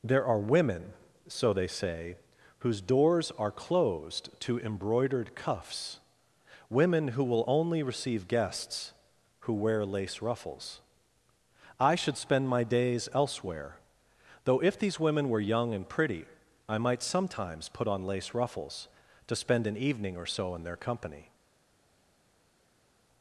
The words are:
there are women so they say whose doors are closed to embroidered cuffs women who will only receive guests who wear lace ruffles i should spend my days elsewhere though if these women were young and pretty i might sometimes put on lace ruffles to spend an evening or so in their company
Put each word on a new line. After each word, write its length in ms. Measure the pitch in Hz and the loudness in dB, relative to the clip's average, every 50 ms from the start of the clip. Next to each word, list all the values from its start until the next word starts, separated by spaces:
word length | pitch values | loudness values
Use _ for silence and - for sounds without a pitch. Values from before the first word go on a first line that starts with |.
| - | 2
there 220 | 113 127 135 - | 4 2 4 4
are 140 | 123 117 107 | 4 2 2
women 540 | 101 107 135 175 165 123 92 85 87 98 101 - - - _ _ _ | 4 4 4 6 6 4 0 -2 -6 -12 -16 -18 -20 -20 _ _ _
so 260 | - - - - 113 98 | -14 -4 2 2 4 4
they 140 | 95 92 | 4 0
say 500 | 90 - - - 90 85 82 85 87 90 - _ _ _ _ - - _ _ | 0 -2 -4 -2 -2 -2 -4 -8 -10 -10 -12 _ _ _ _ -20 -20 _ _
whose 220 | - 123 113 101 | 0 0 0 0
doors 480 | 92 90 131 135 147 165 175 170 156 - - | 2 2 4 6 6 6 6 4 0 -2 -4
are 140 | - 107 104 | -2 -2 -2
closed 800 | - - - - 170 180 160 117 90 78 73 80 - - - - - - | -2 -6 -4 0 2 4 4 4 2 -2 -6 -8 -10 -10 -12 -12 -14 -8
to 180 | - - 120 120 | -4 -2 -2 -2
embroidered 760 | - 107 107 92 95 104 113 123 131 135 135 123 110 - - | -2 -4 -4 -2 0 2 2 4 4 2 2 -2 -2 -4 -8
cuffs 640 | - - 165 127 92 - - - - - - - - _ _ _ _ _ _ _ _ _ - - - - _ | -6 -2 -2 -2 -2 -6 -10 -10 -10 -10 -10 -14 -16 _ _ _ _ _ _ _ _ _ -20 -20 -20 -12 _
women 380 | 113 127 160 185 175 160 156 135 | 4 4 6 6 4 2 2 0
who 140 | 117 135 135 | 0 0 2
will 220 | 123 120 113 117 | 2 2 2 4
only 380 | 123 135 156 165 170 165 160 147 | 4 4 2 4 2 0 0 0
receive 440 | 127 117 - - 131 117 107 92 | -2 -4 -4 -2 -2 -2 -2 0
guests 680 | - 120 117 107 87 - - - - - - - - - _ _ _ _ _ _ _ _ _ | 0 2 2 2 0 -2 -8 -8 -8 -8 -10 -10 -12 -16 _ _ _ _ _ _ _ _ _
who 120 | - - | -4 -2
wear 320 | 113 101 104 110 110 107 104 | -2 2 2 2 2 2 0
lace 380 | 98 101 98 98 90 - - | 0 -2 -4 -4 -4 -6 -6
ruffles 580 | 104 117 120 - - 85 69 - - - - - _ _ _ _ _ _ _ _ _ _ _ _ _ _ _ _ - - - | -4 -4 -4 -4 -6 -12 -12 -12 -14 -16 -16 -16 _ _ _ _ _ _ _ _ _ _ _ _ _ _ _ _ -20 -20 -2
i 180 | - 127 143 170 | 2 4 4 4
should 200 | 170 - 156 131 | 2 0 -4 -4
spend 320 | - - - 143 131 135 | -4 0 2 2 2 2
my 160 | 131 123 123 120 | 2 2 2 2
days 460 | 107 123 120 123 123 120 117 - - | 2 2 2 2 2 0 -2 -4 -2
elsewhere 640 | - 131 143 135 - - - 92 82 78 71 71 - - _ _ _ _ _ _ _ _ _ - - - _ | 0 0 0 0 -2 -8 -8 -8 -8 -8 -10 -12 -14 -20 _ _ _ _ _ _ _ _ _ -20 -20 -4 _
though 140 | - 127 131 | 2 2 4
if 200 | 156 190 202 - | 4 2 2 2
these 200 | 220 196 170 - | -2 -2 0 2
women 280 | 160 156 151 151 143 | 2 2 2 2 2
were 140 | 131 113 107 | 2 2 2
young 320 | 104 98 113 117 120 120 110 | 2 2 2 2 2 0 -2
and 120 | 95 95 | -4 -6
pretty 380 | - - - 160 143 98 80 - - - _ _ _ _ _ _ | -6 -2 -2 0 0 -2 -6 -8 -14 -20 _ _ _ _ _ _
i 120 | - 110 | -4 -2
might 240 | 110 117 123 123 120 | 0 2 0 0 0
sometimes 640 | - - - 180 190 180 - - 98 87 80 82 80 | -2 -2 0 0 -2 -2 -4 -6 -6 -6 -8 -10 -12
put 180 | - - - 113 | -14 -6 -4 -2
on 200 | 107 101 95 92 | -2 -2 -2 -2
lace 280 | 95 98 95 - - - | -4 -4 -4 -6 -4 -2
ruffles 540 | 120 123 - - - 76 69 - - - - _ - _ _ - - _ | -2 -2 -2 -4 -10 -10 -10 -12 -14 -14 -16 _ -20 _ _ -20 -20 _
to 80 | - 117 | -6 -4
spend 300 | - - - 123 117 113 | -4 2 2 2 2 2
an 100 | 107 107 | -2 -2
evening 400 | 104 127 143 139 113 104 95 90 | 0 -2 -2 -2 -2 -4 -6 -6
or 100 | 87 85 | -6 -8
so 300 | - - - 98 92 90 | -6 -4 -4 -4 -4 -4
in 80 | 85 82 | -6 -8
their 140 | 87 87 | -8 -10
company 520 | - - 123 120 113 - 85 71 71 - _ _ _ _ _ _ _ _ _ _ _ _ _ _ _ _ _ _ _ _ _ _ _ _ _ _ _ _ _ _ _ _ _ _ _ _ _ _ _ | -6 -4 -6 -4 -4 -6 -12 -12 -14 -20 _ _ _ _ _ _ _ _ _ _ _ _ _ _ _ _ _ _ _ _ _ _ _ _ _ _ _ _ _ _ _ _ _ _ _ _ _ _ _